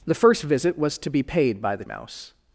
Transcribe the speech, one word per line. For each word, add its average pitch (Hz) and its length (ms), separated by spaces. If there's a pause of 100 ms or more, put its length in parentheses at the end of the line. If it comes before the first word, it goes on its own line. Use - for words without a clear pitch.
The 160 100
first 233 280
visit 151 340
was 147 220
to - 100
be 135 140
paid 127 380
by 101 140
the - 120
Mouse. - 460 (220)